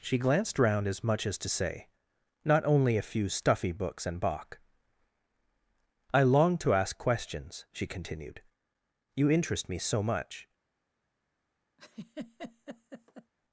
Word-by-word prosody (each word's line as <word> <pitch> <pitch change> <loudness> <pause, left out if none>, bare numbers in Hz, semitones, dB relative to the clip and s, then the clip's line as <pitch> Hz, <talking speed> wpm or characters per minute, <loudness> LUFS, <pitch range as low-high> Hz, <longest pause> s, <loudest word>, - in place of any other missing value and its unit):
She 130 - -1
glanced 135 - +1
round 105 -6 +3
as 95 0 -5
much 110 -1 -1
as 95 -4 -3
to - - -6
say, - - -3 0.6
"not 150 +1 +4
only 135 -6 +4
a 100 - -2
few 105 -4 -3
stuffy 95 - +1
books 85 - -6
and 85 -1 -6
Bach." - - -5 1.5
"I 130 +2 +6
long 150 +7 +5
to 170 - +1
ask 95 -1 0
questions," 90 - -4
she - - -6
continued. 85 -5 -11 0.7
"You 145 +2 +3
interest 160 +2 0
me - - -5
so - - -1
much. - - -5
115 Hz, 125 wpm, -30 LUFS, 95-140 Hz, 1.5 s, I